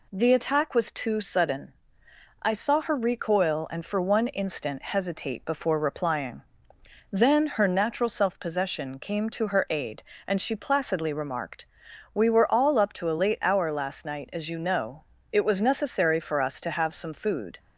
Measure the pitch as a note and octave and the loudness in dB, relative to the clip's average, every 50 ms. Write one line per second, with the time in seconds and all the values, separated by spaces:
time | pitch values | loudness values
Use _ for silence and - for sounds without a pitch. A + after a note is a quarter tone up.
0 | _ - - F#3 A#3 B3 B3+ A#3+ - - C#4 C#4+ D#4 _ - A#3+ A3+ - _ - | _ -10 -2 2 4 4 4 4 2 2 2 0 0 _ 0 0 0 0 _ -4
1 | - A3+ A3 G#3+ G3+ - - F#3+ E3+ D#3 C3 C#3 C#3 - _ _ _ _ _ _ | -4 -2 -2 -2 -2 0 2 2 2 2 0 -6 -8 -14 _ _ _ _ _ _
2 | _ - - - - _ _ _ - G#3+ A3 - - - C#4+ D#4 D#4 - D#4 C4 | _ -20 -20 -20 -20 _ _ _ -2 -2 0 0 2 2 2 2 2 0 -2 0
3 | A3+ A#3+ A#3+ A#3 - - G#3 G3+ F3+ D#3+ D3+ D#3 D#3+ - - E3+ E3 - - F#3+ | 2 0 0 -2 0 2 4 4 4 2 2 -2 -2 -4 -6 -8 -6 -2 -2 -2
4 | F3+ F#3 G3+ G#3+ A#3 A#3+ - - G3 F#3+ - - - C#3+ C#3 C3+ - - - G3+ | 2 2 2 2 2 0 -2 -4 -4 -4 -4 -4 -4 -6 -6 -6 -8 -4 -2 -2
5 | F#3 F3+ E3 - - C#3+ B2 - - - D#3 - - E3 D#3 D3+ D3+ C#3 _ - | -2 -2 -8 -6 -6 -6 -6 -4 -4 -6 -6 -2 0 0 0 2 0 -2 _ -2
6 | F#3 E3+ D#3+ D3+ C#3 B2 A#2 C#3 - _ _ _ _ _ - _ - - - - | -2 0 0 0 -2 -6 -8 -12 -18 _ _ _ _ _ -20 _ -20 -20 -20 -20
7 | _ _ - F#3+ A3+ C4+ D4 D4+ D#4 D4 - - G#3 F#3 F3+ F#3+ G3+ A#3 - - | _ _ 2 4 4 6 6 4 2 0 2 2 2 2 4 2 0 0 0 -2
8 | A#3+ A#3 - - - F#3 - _ - F3 D#3+ F3+ F#3+ F#3 - - C#3 C3 C3+ C3+ | -2 -2 0 0 0 0 0 _ -8 -4 -2 -2 -2 -2 -2 -6 -6 -6 -8 -10
9 | - - G#3 G#3 G#3+ A3 - - A3+ G3 G3 G3 - _ D#3 D3+ C3+ A2 - - | -8 -4 -4 -2 -2 -4 -2 -2 -2 2 2 0 0 _ -4 -4 -4 -6 -10 -12
10 | - - - - - - G3 F#3+ - - A3+ G#3 - - C4+ C#4+ C4 - G3 D#3+ | -16 -20 -20 -18 -6 -4 -2 0 0 -2 -2 -6 0 0 0 0 2 -2 -2 -2
11 | D#3+ D#3+ D3 D3+ D3+ D3 B2+ A#2+ G2+ - - - - _ _ _ - - - - | -2 -4 -2 -4 -4 -4 -4 -6 -6 -8 -12 -20 -20 _ _ _ -20 -20 -20 -20
12 | - _ _ G3 A3 A#3 A3 A3+ A3+ - - A#3 C4+ D4 D4+ A#3+ G3+ G3+ - - | -20 _ _ 2 2 6 6 6 4 6 4 4 4 4 4 4 2 2 -2 -4
13 | F3 E3 D#3+ D#3+ F#3 G#3 G#3+ - - F3 G3 G3 F3 D#3+ D3+ D3 C3+ C#3 - - | -2 -2 0 2 2 0 0 0 2 2 2 2 2 0 -2 -2 -4 -4 -6 -8
14 | - D#3 D3 D3 C#3+ - - E3+ D#3 D#3+ E3+ E3 E3 F3+ F#3+ D3+ A2+ A2+ C3+ D#3 | -8 -6 -8 -8 -8 -8 -8 -6 -6 -4 -6 -4 -2 0 0 0 -2 -4 -10 -16
15 | _ _ _ _ _ _ - G#3 E3 G#3 G3+ F#3 G#3 B3 C#4 - D4 C4 - - | _ _ _ _ _ _ 0 0 2 2 2 2 2 2 2 2 -2 -2 0 0
16 | F3 D#3+ D#3+ D#3+ - - D#3 C#3+ C3 C3+ - - - E3+ D3+ E3+ E3 D#3+ - - | 2 2 2 0 -2 -2 -2 0 0 -2 -2 -4 -6 -6 -2 -2 -2 -2 -2 -4
17 | E3+ E3 D#3 - - G#3+ F#3 C3 G#2 E2+ - - _ _ _ | -4 -6 -8 -6 -4 -4 -2 -2 -6 -8 -12 -16 _ _ _